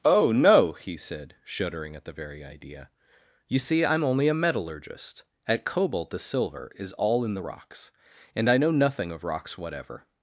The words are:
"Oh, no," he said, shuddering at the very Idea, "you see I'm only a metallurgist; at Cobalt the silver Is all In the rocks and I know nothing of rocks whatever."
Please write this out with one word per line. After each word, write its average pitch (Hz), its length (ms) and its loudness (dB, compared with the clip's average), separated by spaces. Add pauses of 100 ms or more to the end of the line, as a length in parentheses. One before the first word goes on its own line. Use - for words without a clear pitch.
"Oh, 165 280 6
no," 127 420 6
he 85 240 -8
said, 73 460 -10
shuddering 80 520 -6
at 76 100 -16
the 82 60 -10
very 73 320 -12
Idea, 71 460 -16 (580)
"you 131 120 2
see 165 260 0
I'm 156 180 2
only 135 240 2
a 151 60 4
metallurgist; 117 920 -4 (240)
at - 180 0
Cobalt 131 440 -2
the 90 100 -6
silver 76 560 -4
Is 95 180 -8
all 117 300 2
In 110 100 -2
the 95 100 -4
rocks - 500 -12 (440)
and 113 140 2
I 123 80 6
know 151 140 4
nothing 139 400 0
of 82 120 -10
rocks 80 360 -6
whatever." 73 460 -10 (180)